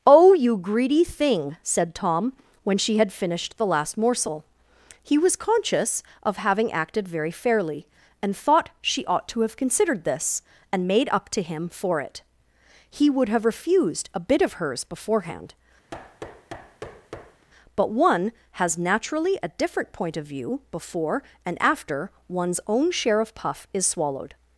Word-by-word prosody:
"Oh, 320 +9 +12
you 245 - +3
greedy 240 - +3
thing,' 230 - -1
said 170 -1 0
Tom 190 +8 -1 0.3
when 200 -1 +1
she 215 +2 +2
had 215 -2 +4
finished 175 -4 -4
the 225 - +1
last 160 +3 0
morsel. 220 -10 0 0.6
He 290 -1 +2
was 365 +3 +4
conscious 445 -1 +1 0.2
of 210 -1 -1
having 215 +2 +1
acted 160 +6 -2
very 165 -2 -4
fairly, 170 - -1 0.4
and 200 -1 -2
thought 305 - +3
she - - 0
ought - - -1
to 230 - -2
have 225 0 -2
considered 270 +11 +1
this - - 0 0.3
and 185 -2 0
made 225 +10 +3
up 200 - -1
to 215 - -1
him 170 -1 -7
for 175 -3 -2
it. 135 - -11 0.7
He 290 0 +3
would 265 -2 +1
have 230 +1 0
refused 335 - +1
a 195 - -5
bit 275 - +2
of - - +1
hers - - -4
beforehand, 210 -7 -5 2.2
but - - +2
one 230 - +3 0.2
has 175 -2 0
naturally 310 - 0
a - - -4
different 350 +3 -4
point 170 -6 -6
of 160 - -6
view 150 - -7
before 170 - -4 0.2
and 175 -1 -6
after 180 - 0 0.2
one's 180 0 -2
own 255 +12 +2
share 220 -10 +2
of 220 0 -4
puff - - -7
is 190 -1 +2
swallowed. 145 -7 -2
215 Hz, 155 wpm, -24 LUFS, 175-265 Hz, 2.2 s, Oh